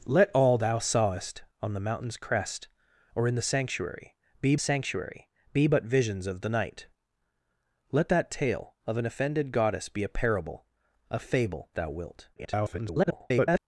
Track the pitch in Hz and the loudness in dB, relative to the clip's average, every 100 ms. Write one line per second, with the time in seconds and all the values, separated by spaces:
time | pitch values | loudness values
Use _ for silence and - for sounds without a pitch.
0 | - 147 202 135 131 123 110 113 - 120 | 2 4 6 6 4 4 2 0 0 2
1 | 104 90 - - - _ 107 101 104 113 | 2 0 -8 -14 -20 _ -4 -2 -2 -4
2 | 117 - - 113 - - - _ _ _ | -6 -10 -2 -2 -2 -10 -14 _ _ _
3 | _ - 120 120 - 139 131 - 87 - | _ 0 0 0 0 0 -2 -4 -6 -6
4 | - _ _ _ 135 143 - 139 - 92 | -16 _ _ _ 2 2 2 -2 -2 -6
5 | - - _ _ _ 139 147 147 110 131 | -6 -12 _ _ _ 2 4 4 4 2
6 | 113 95 92 90 107 113 87 - - _ | 2 -2 -6 -6 -2 -2 -2 -8 -20 _
7 | _ _ _ _ _ _ _ _ _ 135 | _ _ _ _ _ _ _ _ _ -2
8 | 170 170 - - 135 101 - _ - 113 | 2 2 0 -2 -2 -2 -6 _ -6 -4
9 | 117 - 139 151 139 123 110 92 - 104 | -4 -4 -2 -2 -2 0 0 0 -6 -6
10 | 98 - 120 104 80 62 _ _ _ _ | -4 0 2 0 -2 -12 _ _ _ _
11 | _ 113 - 131 113 78 - - 80 78 | _ -8 -2 0 0 -4 -8 -6 -4 -6
12 | 85 - - - - 104 107 - 113 80 | -10 -14 -20 -18 -4 -2 -2 -4 -4 0
13 | 175 - - 127 131 175 | 0 -2 0 2 4 2